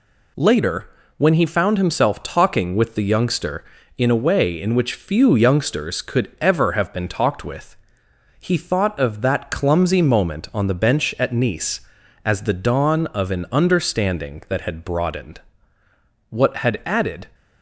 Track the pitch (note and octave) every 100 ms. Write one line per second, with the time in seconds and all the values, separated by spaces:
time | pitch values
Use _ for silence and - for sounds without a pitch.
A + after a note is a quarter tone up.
0 | _ _ _ - E3+ A#3+ G2 E2+ - _
1 | _ _ D3 D#3+ D#3+ E3+ F#3+ G#3 F#3 -
2 | A2+ G2 - - - - F2 F#2+ A2+ -
3 | G2+ G#2+ A#2+ - E2 D2 - - _ -
4 | A#2+ A#2 C3+ G3 F#2+ E2+ G2 A#2+ A#2+ -
5 | - G3+ C4 B2+ A#2 D3 - D#2+ D#2 -
6 | - C3+ G#2+ - F3 E3+ G#2 G#2 F#2+ F#2
7 | F2+ - B2+ - - C#2 - - _ _
8 | _ _ _ _ - F3 - F#3 G#3 G#3
9 | B2+ G#2+ B2+ C#3+ - - C#3 D#3+ F3+ F#3
10 | D#3 A2+ F2 D#2 - G#2+ G2 F2+ A2 D3
11 | - - B2+ A#2+ B2+ - - - - _
12 | _ _ A2 G#2 G#2 F#2 A#2+ B2+ D3 D#3+
13 | E3 G2+ F#2+ F2+ F2+ C#3 F3 F3 - -
14 | G2 F2 D2 D#2 - F#2+ - E2 F2 E2+
15 | E2+ D2+ D2 - _ _ _ _ _ _
16 | _ _ _ A2 C3+ - - G#2 D#3 G#3+
17 | C3 E2 - _ _ _